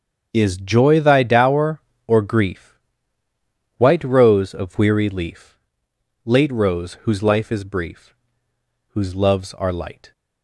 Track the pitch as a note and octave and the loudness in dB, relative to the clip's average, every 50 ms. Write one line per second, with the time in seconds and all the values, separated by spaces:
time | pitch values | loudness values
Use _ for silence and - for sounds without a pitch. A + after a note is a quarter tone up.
0 | _ _ _ _ _ _ - A2+ G#2+ G2+ F2+ F#2 G2 F#2+ G#2+ A#2 B2+ D3 D#3 D#3+ | _ _ _ _ _ _ -2 0 0 0 -2 -6 -8 -2 0 2 4 4 2 4
1 | D3 D3+ C#3+ C3+ B2+ A2 A#2 A#2 B2 C3 C#3 D3 D3+ D#3 D#3 - _ _ _ _ | 4 4 4 4 2 2 2 2 4 2 0 -2 -2 -4 -6 -10 _ _ _ _
2 | _ - A2+ A2 G#2 G2+ - A2+ G#2 F2+ - - _ _ _ _ _ _ _ _ | _ 0 0 0 0 0 0 0 0 -2 -6 -12 _ _ _ _ _ _ _ _
3 | _ _ _ _ _ _ _ _ _ _ _ _ _ _ _ _ A#2+ C3 F3 E3 | _ _ _ _ _ _ _ _ _ _ _ _ _ _ _ _ 2 2 2 2
4 | - C3 B2 C3 B2 A2+ G#2 G2 F#2+ F#2+ - - G2 F#2 - - G#2 G#2 G#2+ G#2+ | -2 0 4 6 6 6 6 4 0 -4 -8 -12 -12 -8 -2 0 0 2 2 0
5 | G#2+ G#2 F#2+ F#2 F2 - - - - _ _ _ _ _ _ _ _ _ _ _ | -2 -4 -4 -6 -8 -8 -10 -18 -20 _ _ _ _ _ _ _ _ _ _ _
6 | _ _ _ _ _ A2+ A#2 C3+ D3+ D3 B2+ A2+ G#2 F#2+ F2 F2 F2 F2+ - - | _ _ _ _ _ 0 2 2 2 0 -2 -2 -2 -2 -2 -4 -6 -10 -14 -8
7 | _ A2+ G#2+ F#2+ G#2 G#2+ G#2 A2 G#2+ - A#2 G#2 G2 G2 - F#2 E2+ E2 - _ | _ -4 -4 -2 0 0 0 0 -2 -6 -8 -8 -8 -8 -8 -8 -8 -8 -14 _
8 | _ _ _ _ _ _ _ _ _ _ _ _ _ _ _ _ _ _ _ G#2 | _ _ _ _ _ _ _ _ _ _ _ _ _ _ _ _ _ _ _ -6
9 | G2+ F#2 F2+ F#2+ G2 G2 G2 F#2+ F#2+ - - - G2 F#2 F2+ F2 D#2 - - _ | -6 -6 -4 -2 0 0 0 0 -4 -12 -10 -6 -6 -6 -6 -6 -10 -12 -14 _
10 | - - _ _ _ _ _ _ | -20 -20 _ _ _ _ _ _